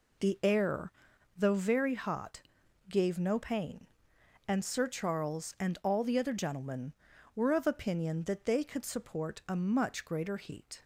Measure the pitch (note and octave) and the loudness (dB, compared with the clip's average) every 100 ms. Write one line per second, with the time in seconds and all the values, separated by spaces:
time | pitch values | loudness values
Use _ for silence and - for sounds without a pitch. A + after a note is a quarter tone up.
0 | _ _ G3 F#3 G3+ G#3 F#3+ - - _ | _ _ 0 2 4 4 2 0 -6 _
1 | - _ _ F3+ G3+ G3 F#3+ B3 C4+ A#3+ | -20 _ _ 2 2 4 2 2 2 0
2 | - D#3+ - - _ _ _ _ - F#3+ | -2 -4 -6 -16 _ _ _ _ 0 2
3 | F3+ F3 F3+ A3+ - A3+ D#3+ F3+ - _ | 2 2 0 0 0 -4 -4 -10 -18 _
4 | _ _ _ _ - G3 - - C4 - | _ _ _ _ -2 -2 0 0 0 0
5 | F#3 D#3+ D3+ D#3+ - - F#3+ F3 G3 G3+ | 0 0 0 -4 -8 -2 -2 0 2 2
6 | A#3+ B3 B3+ A3 E3 C#3+ C3+ C3 B2+ - | 2 2 0 -2 -2 -2 -6 -6 -8 -10
7 | _ - - - B3 D#4 D4 D4 - E3+ | _ -20 -12 0 2 4 2 0 -2 0
8 | D#3+ D#3+ E3 G3 - A#3+ D4 C#4 - A#3+ | 0 -2 -2 -2 2 0 0 -6 -6 -8
9 | - D#3 D#3 - - F3+ F#3 B3 A#3+ - | -6 -6 -4 -6 -4 -2 2 2 2 -2
10 | - D#3+ F3 G3 - - _ - | -6 -4 -2 -6 -8 -14 _ -18